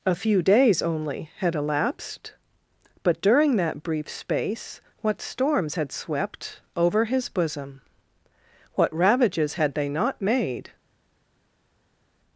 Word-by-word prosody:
A 185 -2 +2
few 200 +1 +2
days 205 +2 +5
only 155 -2 -3
had 175 -3 0
elapsed, 150 - -3 0.7
but 170 -3 +2
during 260 +5 +5
that 165 -5 -2
brief 155 -3 -3
space 225 +3 -4 0.2
what 215 -2 -1
storms 260 - -1
had 155 -6 -3
swept - - -5 0.2
over 175 +7 +3
his 255 +2 -1
bosom 145 -6 -4 0.9
what - - +2
ravages 180 - +3
had 150 -4 0
they 145 -2 -1
not 150 +7 -1
made! 200 - -1
175 Hz, 115 wpm, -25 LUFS, 150-215 Hz, 0.9 s, days